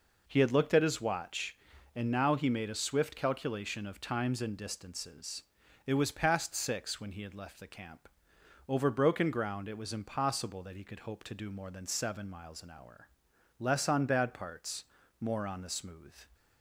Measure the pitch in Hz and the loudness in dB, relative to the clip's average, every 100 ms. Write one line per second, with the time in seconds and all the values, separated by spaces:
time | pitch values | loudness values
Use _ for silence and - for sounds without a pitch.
0 | _ _ _ 139 131 135 147 160 156 - | _ _ _ 6 6 6 6 6 6 2
1 | 110 92 82 - - - _ - - 120 | 0 0 -4 -6 -8 -10 _ -20 -12 -2
2 | 117 123 139 147 135 113 107 110 - 139 | 0 4 4 4 2 2 -2 -2 0 2
3 | 151 - 131 131 135 107 101 113 101 98 | 0 2 0 2 -2 -4 -4 -6 -6 -8
4 | - 120 123 120 117 101 101 - 92 87 | -2 0 2 0 -2 -4 -6 -8 -10 -10
5 | 92 78 - - _ _ _ - - 139 | -12 -12 -10 -10 _ _ _ -12 0 2
6 | 143 - 160 165 - - - 107 - - | 2 2 2 4 0 -4 -2 -4 -4 -8
7 | 104 95 101 98 95 - 95 - 87 78 | -8 -8 -10 -10 -14 -14 -16 -14 -14 -16
8 | - _ _ _ - - - 135 139 117 | -20 _ _ _ -20 -20 -2 2 2 6
9 | 143 165 170 123 107 101 98 107 104 110 | 4 6 2 2 0 -2 -6 -8 -6 -6
10 | 101 - 139 - 107 95 92 95 98 104 | -4 0 0 0 -6 -8 -10 -12 -12 -10
11 | - 107 - 104 107 98 95 95 92 - | -10 -10 -10 -8 -8 -8 -8 -10 -6 -2
12 | 117 104 98 87 82 80 87 78 60 - | -2 -4 -8 -10 -12 -14 -14 -16 -18 -20
13 | - _ _ _ _ _ 120 139 - 143 | -20 _ _ _ _ _ 2 2 4 4
14 | 135 131 123 - 90 82 - - - _ | 6 4 4 -2 -10 -10 -10 -10 -12 _
15 | _ _ 113 113 101 92 92 - 92 82 | _ _ -2 0 -2 -6 -6 -6 -8 -14
16 | 73 - - _ _ _ | -18 -20 -20 _ _ _